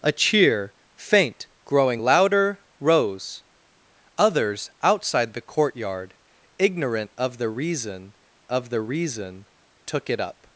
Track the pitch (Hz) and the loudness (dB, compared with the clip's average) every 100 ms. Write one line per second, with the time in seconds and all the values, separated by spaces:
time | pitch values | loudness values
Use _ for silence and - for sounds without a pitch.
0 | 156 - - 214 165 107 98 _ _ - | -2 0 0 4 4 2 -4 _ _ -20
1 | - 208 139 - - _ - 139 135 117 | 2 4 4 -4 -20 _ 0 2 2 0
2 | 117 151 196 202 196 196 _ _ 143 165 | 4 4 4 2 0 -4 _ _ 2 4
3 | 110 98 - - _ _ _ _ _ _ | 2 -4 -14 -16 _ _ _ _ _ _
4 | _ - 214 156 107 104 - _ 165 208 | _ 2 2 2 -2 -4 -12 _ 0 0
5 | - 135 117 113 - - 147 123 104 95 | 0 0 -2 -6 -6 -2 -2 -2 -6 -6
6 | 95 _ _ _ _ - 190 180 135 113 | -10 _ _ _ _ 0 0 0 -2 -2
7 | 107 - 127 120 117 110 160 160 113 95 | -6 -4 -4 -2 -6 -4 -4 -4 -8 -12
8 | 98 _ _ _ - 127 120 117 110 151 | -16 _ _ _ -6 -6 -2 -4 -4 -4
9 | 165 113 95 92 104 _ _ _ - 143 | -4 -6 -10 -12 -20 _ _ _ -8 -6
10 | - 117 90 - _ | -4 -4 -4 -8 _